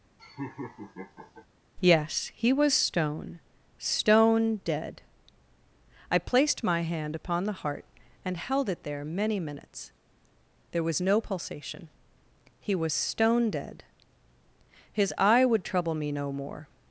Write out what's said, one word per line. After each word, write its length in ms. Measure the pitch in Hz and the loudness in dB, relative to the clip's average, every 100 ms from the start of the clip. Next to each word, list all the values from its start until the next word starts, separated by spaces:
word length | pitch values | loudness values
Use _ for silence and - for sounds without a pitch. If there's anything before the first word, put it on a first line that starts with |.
| _ _ - - 135 - 120 - 101 - - - - - - _ _ - | _ _ -20 -10 -10 -8 -12 -12 -16 -14 -16 -16 -20 -20 -20 _ _ 0
Yes, 520 | 180 160 151 - - | 4 4 2 -8 -8
he 160 | - 233 | -2 0
was 220 | 269 294 | 2 2
stone, 680 | - - 180 151 151 - 170 _ _ _ _ | 2 0 0 -2 -4 -10 -14 _ _ _ _
stone 840 | - - - 214 226 226 226 214 | -6 -2 4 6 6 4 2 0
dead. 360 | - 151 156 - - _ _ _ _ _ _ _ _ - - | -2 -2 -4 -12 -20 _ _ _ _ _ _ _ _ -20 -2
I 80 | 175 | -2
placed 420 | - 247 294 - | 2 2 2 0
my 200 | 208 170 | 0 0
hand 340 | 165 165 151 | 0 -2 -4
upon 300 | 156 - 175 | -6 -2 -2
the 180 | 202 190 | -2 -2
heart 220 | 147 143 - - - - | -4 -4 -10 -20 -20 -10
and 100 | 185 | -6
held 340 | 175 - 269 220 | -6 -2 0 0
it 140 | 175 | -2
there 220 | 156 143 | -4 -6
many 340 | 147 175 214 208 | -4 -2 0 -2
minutes. 540 | 156 143 - - - _ _ _ _ _ _ _ _ | -4 -8 -12 -18 -18 _ _ _ _ _ _ _ _
There 100 | 170 | -2
was 180 | 165 156 | 0 0
no 200 | 180 208 | 2 2
pulsation. 680 | - 185 - 151 - - 160 _ _ _ _ _ - _ | 2 -8 -6 -10 -10 -12 -16 _ _ _ _ _ -20 _
He 160 | - | -2
was 200 | 185 160 | 0 0
stone 560 | - - - 226 240 226 | -2 -6 2 2 4 2
dead. 320 | 160 - - - _ _ _ _ _ _ _ _ - - | -2 -6 -14 -20 _ _ _ _ _ _ _ _ -20 -8
His 220 | - 196 - | -2 -2 2
eye 260 | 196 240 | 4 6
would 180 | 262 220 | 6 2
trouble 300 | - 180 165 | 2 -2 0
me 180 | 156 147 | -2 -2
no 220 | 143 143 | -2 -2
more. 360 | 139 139 - 156 _ _ | -4 -6 -8 -12 _ _